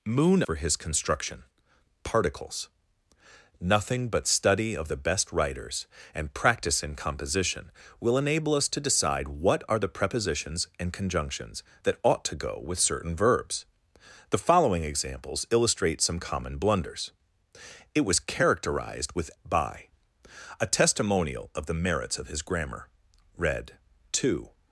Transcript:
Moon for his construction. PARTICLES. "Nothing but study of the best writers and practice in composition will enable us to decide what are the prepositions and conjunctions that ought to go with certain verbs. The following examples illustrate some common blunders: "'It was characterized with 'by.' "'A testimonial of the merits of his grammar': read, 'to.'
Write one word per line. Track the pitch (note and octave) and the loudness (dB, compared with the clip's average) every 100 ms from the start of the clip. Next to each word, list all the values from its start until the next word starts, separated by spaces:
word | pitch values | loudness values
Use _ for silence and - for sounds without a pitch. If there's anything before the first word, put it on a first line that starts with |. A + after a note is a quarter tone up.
Moon | G#2+ B2 E3 F#3+ | 0 4 6 4
for | - | 2
his | D#2 D2 | -2 -2
construction. | - - - - D2+ - B1+ - _ _ _ _ _ | -2 -2 -2 -2 -2 -4 -10 -18 _ _ _ _ _
PARTICLES. | - A2+ F2 - - - - _ _ _ _ _ - - _ _ | 0 2 2 -2 -10 -10 -12 _ _ _ _ _ -20 -20 _ _
"Nothing | F2+ G#2 - B2+ B2 | 4 4 4 -2 0
but | D#2+ - | 0 0
study | - G2+ G2 A2+ | 2 4 4 0
of | E2 D#2 | -4 -4
the | C#2+ | -2
best | D#2 F#2+ - | 0 0 0
writers | E2 C#2+ C#2 - - - - - | 0 0 -4 -10 -10 -12 -20 -12
and | - D2+ | -8 -8
practice | - B2 A2+ - - | 2 2 2 -2 -2
in | D2 | -4
composition | D2 D#2 C#2 C#2 F#2+ F2+ - - - - - | -6 -8 -6 -2 -2 -2 -4 -12 -20 -20 -4
will | A2+ B2+ | 2 2
enable | C#3+ D#3+ D3+ | 2 0 2
us | D3 - | 0 0
to | - | -2
decide | C#3 - D#2 C#2 C#2 | 0 2 2 0 -4
what | C#2+ F2+ D#3 - | 2 2 2 0
are | A2 | 0
the | G2 | 0
prepositions | - G2 B2 G2 D2 - E2 - - | 0 0 0 0 -2 -4 -6 -6 -6
and | F2 | -6
conjunctions | - F#2+ F2 C#2+ - A1 G#1+ - - | -4 -2 -2 -2 -8 -10 -14 -16 -4
that | G2 - | -2 4
ought | B2 C#3 - | 4 4 -2
to | D2+ | -6
go | C2+ G1+ | -6 -6
with | D2 F2+ | -6 0
certain | - C#2 E2+ E2 | 0 0 -4 2
verbs. | A2 A#2 - - - _ _ _ - - - | 4 4 0 -10 -10 _ _ _ -20 -20 -2
The | - | 0
following | - F3+ C#3+ E2+ | 6 6 6 2
examples | D#2 D2 D2 B1+ C2+ C#2 - | -2 -4 -6 -8 -6 -6 2
illustrate | A#2 A#2 - F2 D#2+ | 4 4 2 0 0
some | - E2+ | -2 -2
common | - C#2+ B1+ C#2 | -4 -6 -6 0
blunders: | G2 G2+ - - - _ _ _ _ - - - - | 2 2 0 -8 -12 _ _ _ _ -20 -20 -20 -2
"'It | D3+ | 0
was | A2 F2+ | 2 0
characterized | - - E3+ A2+ - D2 A1 A1 - | -2 2 4 4 0 -4 -4 -8 -4
with | - D#2 - | -4 -6 -10
'by.' | - F2 B1 - - _ _ _ - - - - | -2 0 0 -8 -20 _ _ _ -20 -20 -18 -6
"'A | A2+ | -2
testimonial | - E3 - G#2 G2 D#2 A#1+ G1+ | 4 4 4 2 2 0 -4 -8
of | - - | -8 -4
the | E2 | -2
merits | F2+ D2 A#1 - | 0 0 -2 -8
of | C2+ | -6
his | D#2 | -8
grammar': | - F2 D2 A1+ - _ _ _ _ - | -4 -4 -4 -8 -16 _ _ _ _ -2
read, | E2 B1 - - _ _ _ | -2 -2 -8 -20 _ _ _
'to.' | - C3+ D2+ - _ _ | 0 0 0 -4 _ _